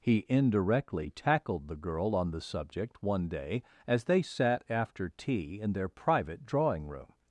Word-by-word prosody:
He 110 -4 +4
indirectly 115 - +3
tackled 145 - +1
the 80 - -7
girl 85 +7 -1
on 90 -2 +1
the 80 0 -6
subject - - -7
one 100 -4 0
day 110 +7 -4 0.2
as 120 -1 +2
they 180 +4 +5
sat 125 -4 +1
after 115 -5 -2
tea 100 - -4
in 105 -2 0
their 95 -1 -2
private - - 0
drawing 75 -2 +1
room. 70 -2 -13
100 Hz, 165 wpm, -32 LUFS, 85-120 Hz, 0.2 s, they